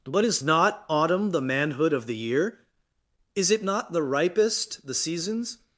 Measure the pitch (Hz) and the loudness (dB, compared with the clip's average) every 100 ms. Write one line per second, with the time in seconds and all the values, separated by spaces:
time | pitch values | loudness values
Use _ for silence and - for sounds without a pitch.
0 | - 175 226 - 139 160 196 202 - 175 | 0 0 2 0 2 4 4 0 -2 0
1 | 160 185 208 165 131 135 151 131 160 139 | 2 2 0 0 0 0 0 0 0 0
2 | 113 113 113 131 202 - _ _ _ _ | -2 -6 -2 0 0 -6 _ _ _ _
3 | _ _ _ 196 190 214 190 202 - 170 | _ _ _ -4 0 0 0 -4 -2 -4
4 | 143 139 175 175 214 - - - - 127 | 0 0 2 2 0 0 -8 -12 -8 -6
5 | 160 170 175 226 233 - _ | -4 -4 -4 -6 -6 -12 _